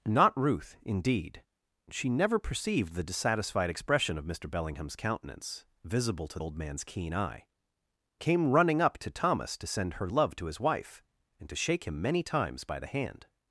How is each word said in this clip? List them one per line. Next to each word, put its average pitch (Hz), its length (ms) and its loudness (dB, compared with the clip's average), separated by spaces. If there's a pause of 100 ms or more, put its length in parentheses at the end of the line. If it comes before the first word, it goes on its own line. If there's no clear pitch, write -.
Not 135 300 6
Ruth, 131 460 0
indeed! 98 600 0 (480)
She - 180 -2
never 196 300 4
perceived 104 560 0
the 87 80 -2
dissatisfied 98 680 0
expression 87 480 0
of 73 80 -6
Mister 82 220 -6
Bellingham's 78 480 -4
countenance, - 720 -6 (180)
visible 92 460 -2
to - 100 -2
old 80 200 0
man's 76 260 -4
keen 82 300 -4
eye; 95 340 -2 (720)
came 165 320 4
running 160 300 6
up 160 160 4
to - 140 -10
Thomas 123 480 0
to - 80 -10
send 90 280 -2
her 92 140 -4
love 117 300 2
to 90 80 -8
his 78 160 -8
wife, - 420 -2 (380)
and 78 80 -14
to - 80 -8
shake 170 260 0
him 78 180 -4
many 160 220 0
times 78 400 -2
by 71 160 -6
the 67 80 -8
hand. - 400 -6 (240)